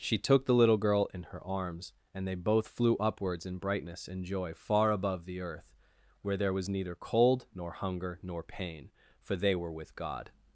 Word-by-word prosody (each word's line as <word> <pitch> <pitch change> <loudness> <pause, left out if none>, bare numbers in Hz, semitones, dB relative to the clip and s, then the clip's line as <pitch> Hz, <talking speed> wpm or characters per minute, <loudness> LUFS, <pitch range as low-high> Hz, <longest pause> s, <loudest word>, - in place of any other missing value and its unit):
She 110 - +2
took 135 +4 +5
the 125 - +6
little 115 -3 +7
girl 105 -1 +3
in 90 -2 -10
her - - -12
arms, 90 -2 -5 0.2
and 95 0 -5
they 95 - -2
both 105 +5 +2
flew 120 -1 +3
upwards 95 -5 -1
in 90 0 -6
brightness 95 -3 -4
and 90 0 -7
joy 90 -3 -4
far 105 +1 +3
above 95 -4 -1
the 90 0 -7
earth, 85 -3 -9 0.5
where 100 -1 0
there 100 -1 +1
was 95 -1 -2
neither 95 -3 -3
cold 125 +5 +4
nor 85 -2 -8
hunger 90 -2 -4
nor 85 -2 -6
pain, 85 -6 -9 0.3
for 100 - -3
they 100 +1 +3
were 85 -2 -3
with 80 -1 -11
God. - - -7
95 Hz, 200 wpm, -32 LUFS, 90-105 Hz, 0.5 s, little